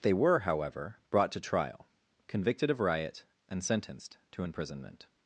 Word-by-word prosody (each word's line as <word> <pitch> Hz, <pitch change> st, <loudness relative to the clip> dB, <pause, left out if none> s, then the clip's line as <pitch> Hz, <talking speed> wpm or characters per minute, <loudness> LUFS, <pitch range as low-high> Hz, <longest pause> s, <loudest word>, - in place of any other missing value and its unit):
They 100 Hz, -, +5 dB
were, 95 Hz, -, +6 dB
however, 75 Hz, -2 st, -3 dB
brought -, -, +5 dB
to -, -, -5 dB
trial, -, -, -2 dB, 0.4 s
convicted 120 Hz, +8 st, +1 dB
of 140 Hz, -6 st, +2 dB
riot, 80 Hz, -5 st, 0 dB, 0.2 s
and 95 Hz, -1 st, -5 dB
sentenced 110 Hz, 0 st, -2 dB, 0.2 s
to 90 Hz, -, -5 dB
imprisonment. 70 Hz, -6 st, -8 dB
95 Hz, 150 wpm, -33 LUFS, 80-105 Hz, 0.4 s, were